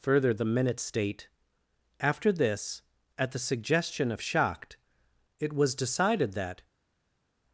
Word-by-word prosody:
Further, 135 -3 +4
the 115 +2 -2
minutes 120 +1 +1
state: 105 -5 -3 0.7
"After 145 +10 +3
this, 105 - -1 0.3
at 130 -1 -1
the 130 - -4
suggestion 140 +2 0
of 105 - -8
Schacht, - - 0 0.6
it 150 0 -2
was 145 -3 +2
decided 140 - +1
that 90 -3 -5
130 Hz, 120 wpm, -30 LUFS, 115-145 Hz, 0.7 s, Further